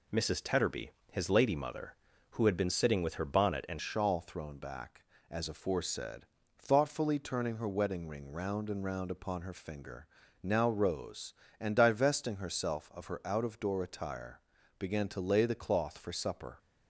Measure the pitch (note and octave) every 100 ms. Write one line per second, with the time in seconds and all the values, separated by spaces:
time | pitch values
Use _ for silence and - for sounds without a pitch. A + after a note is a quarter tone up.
0 | _ A2+ - F2+ - C3+ G2+ C2 A1+ _
1 | _ - F2 G2+ B2 D#2 B1+ - - -
2 | _ _ _ - A2 F2+ F2+ - A#2+ G2+
3 | E2 - D2+ F#2+ G2+ C#2+ - D#2+ - A2
4 | G#2 F2 - F2 D2+ C#2+ C#2 C2 A#1+ -
5 | _ _ _ E2+ D#2+ D2 - F#2 E2 -
6 | A1+ A1+ - _ _ _ - C#3 D3 -
7 | D3+ D3 - B2 A#2+ A2 A2+ G2 G2+ F#2
8 | E2 C#2+ C#2 D#2 F#2+ G#2 G#2+ G2+ F#2+ F#2+
9 | F2+ F2 - F2+ F#2 F2+ - D2+ C2+ A#1+
10 | - _ - _ F2+ G#2+ A#2+ G#2 G2 D2
11 | A#1 - - _ - _ A2 G#2+ A#2 G#2+
12 | C3+ C#3+ B2 G2 F#2 - F2 D2+ - F2
13 | F2 F2 F2+ G#2 A#2 G#2+ G2+ F#2+ F2+ -
14 | D#2+ B1+ A#1+ - _ _ _ _ F#2+ G#2
15 | G2+ G2+ F2+ G#2 A#2 A2+ - F#2 D2+ -
16 | - - G2+ F2 B1 - _ _